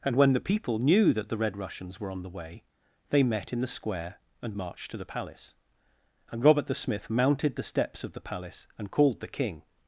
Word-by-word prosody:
And 135 -3 0
when 140 0 +7
the 125 - +3
people 185 - -1
knew 170 - +6
that 110 -2 -4
the 110 - -2
Red 110 -2 -1
Russians 95 -1 -9
were 100 -2 -5
on 95 -1 -7
the 95 - -9
way, 85 -2 -11 0.5
they 145 -1 +5
met 115 -2 -1
in 120 - -1
the 130 - 0
square 95 -7 -6 0.2
and 110 -4 -6
marched 90 -3 -7
to - - -7
the - - -8
palace, - - -9 0.8
and 115 +3 -5
Robert 150 -1 +8
the 135 - -1
Smith 105 +1 -3
mounted 135 +3 +2
the - - -3
steps - - -2
of - - -8
the - - -10
palace - - -9
and 100 -2 -9
called 145 -4 +4
the - - -8
King. 100 - -4
115 Hz, 225 wpm, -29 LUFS, 95-135 Hz, 0.8 s, Robert